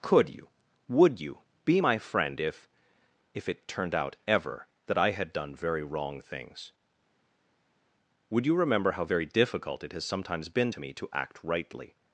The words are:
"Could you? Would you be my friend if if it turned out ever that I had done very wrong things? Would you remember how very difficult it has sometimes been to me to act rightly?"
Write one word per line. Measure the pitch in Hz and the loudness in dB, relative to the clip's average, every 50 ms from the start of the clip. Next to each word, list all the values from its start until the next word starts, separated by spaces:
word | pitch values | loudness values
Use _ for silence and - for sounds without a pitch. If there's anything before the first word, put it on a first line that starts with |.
"Could | - - 196 151 120 139 | 4 8 6 6 6 6
you? | - - - _ _ _ _ _ _ _ _ - | -2 -14 -18 _ _ _ _ _ _ _ _ -2
Would | 120 139 180 170 123 90 | 6 6 6 6 6 0
you | 76 71 65 - _ _ _ _ _ | -10 -10 -10 -14 _ _ _ _ _
be | - 180 | 2 2
my | 190 175 139 113 110 | 4 4 4 2 2
friend | - - - 101 80 69 69 67 | -2 -2 0 0 0 0 -2 -2
if | 78 80 - - - _ _ _ _ _ _ _ _ _ _ _ _ _ _ | -2 -4 -4 -6 -20 _ _ _ _ _ _ _ _ _ _ _ _ _ _
if | 104 - - | -8 -6 -6
it | 85 _ _ | -8 _ _
turned | - - - 95 87 85 | -10 -6 -4 -2 0 0
out | 82 71 69 - _ _ | -2 -2 -4 -8 _ _
ever | - 107 95 82 67 60 - - _ _ _ _ | 0 0 0 0 -4 -10 -10 -14 _ _ _ _
that | - 101 | -2 2
I | 92 90 104 | 2 2 2
had | 98 98 92 80 | 2 -2 -6 -4
done | - 82 73 71 69 | -4 -6 -6 -6 -8
very | - 85 82 82 78 | -4 -4 -2 -2 -2
wrong | 76 71 76 76 73 71 71 67 | -4 -4 -6 -4 -4 -4 -8 -10
things? | - - - 67 60 - - - - - _ _ _ _ _ _ _ _ _ _ _ _ _ _ _ _ _ _ _ _ _ _ _ _ _ _ _ _ _ _ _ _ | -12 -12 -12 -12 -12 -14 -18 -18 -20 -20 _ _ _ _ _ _ _ _ _ _ _ _ _ _ _ _ _ _ _ _ _ _ _ _ _ _ _ _ _ _ _ _
Would | 110 117 123 | -2 0 2
you | 147 165 | 2 2
remember | 180 175 147 117 101 95 95 | 2 2 2 2 4 2 2
how | 90 92 87 | 0 0 -2
very | 80 95 85 80 | 0 0 0 0
difficult | 76 - 113 120 - - 87 - 76 69 - - | 2 4 4 4 4 2 -6 -6 -6 -8 -8 -10
it | 73 | -10
has | - 85 - | -8 -8 -6
sometimes | - 98 95 92 - 87 82 78 85 | -4 -6 -6 -4 -4 -6 -6 -6 -4
been | _ 123 123 120 | _ 0 0 0
to | 107 | -2
me | - 73 67 69 | -6 -10 -12 -10
to | - - - | -10 -10 -6
act | - 69 67 - - - - | -4 -6 -6 -6 -10 -12 -4
rightly?" | 80 82 87 82 _ - - - - _ _ _ _ | -2 -2 -2 -4 _ -12 -16 -16 -16 _ _ _ _